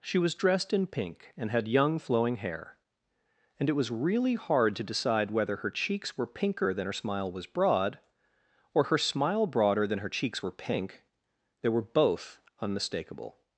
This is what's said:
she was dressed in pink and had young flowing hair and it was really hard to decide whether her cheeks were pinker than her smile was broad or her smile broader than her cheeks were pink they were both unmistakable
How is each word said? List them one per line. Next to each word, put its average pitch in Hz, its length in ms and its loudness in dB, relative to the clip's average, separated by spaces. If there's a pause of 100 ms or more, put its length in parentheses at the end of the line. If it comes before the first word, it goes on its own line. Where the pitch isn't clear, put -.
she - 140 -2
was 170 180 2
dressed 185 380 2
in 190 140 2
pink - 500 -6
and 110 140 -4
had 117 160 2
young 143 320 4
flowing 120 380 0
hair 87 420 -8 (800)
and 143 100 2
it 151 60 0
was 123 160 0
really 202 420 0
hard 123 420 2
to 113 80 -6
decide 107 460 0
whether 104 280 0
her 104 120 -4
cheeks - 480 -4
were 123 80 -2
pinker 190 480 -2
than 95 140 -4
her 101 60 -4
smile 98 380 -4
was 90 140 -8
broad 127 540 0 (760)
or 147 120 4
her 160 120 2
smile 185 480 0
broader 107 400 2
than 101 140 -2
her 101 100 -6
cheeks - 340 -4
were 92 120 -6
pink - 500 -6 (600)
they 120 60 2
were 113 120 2
both 110 580 0 (220)
unmistakable 98 800 -6 (180)